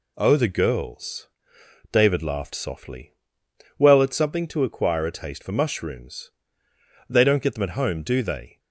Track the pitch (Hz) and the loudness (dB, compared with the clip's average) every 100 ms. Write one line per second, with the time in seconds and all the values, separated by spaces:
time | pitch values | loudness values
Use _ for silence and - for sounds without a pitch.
0 | _ - 110 143 113 90 98 117 65 58 | _ 0 2 4 2 2 0 0 -6 -12
1 | - - - _ _ _ - _ _ 110 | -14 -14 -18 _ _ _ -20 _ _ 2
2 | 107 90 78 71 69 - - 67 - 62 | 4 2 -2 -6 -8 -10 -10 -12 -12 -14
3 | - _ _ _ _ _ _ _ 143 139 | -16 _ _ _ _ _ _ _ 6 6
4 | 135 - 151 170 165 156 131 - 95 82 | 4 0 -2 -2 -6 -2 -4 0 0 0
5 | 80 - 76 71 - 107 147 - 80 64 | -2 -6 -12 -10 -6 -2 -2 -4 -8 -10
6 | 62 - - _ _ _ _ _ _ _ | -16 -18 -20 _ _ _ _ _ _ _
7 | _ 123 131 143 135 110 95 95 127 82 | _ 4 4 4 0 -2 -4 -2 -2 -2
8 | 78 127 101 69 58 _ _ | -2 -2 -2 -6 -10 _ _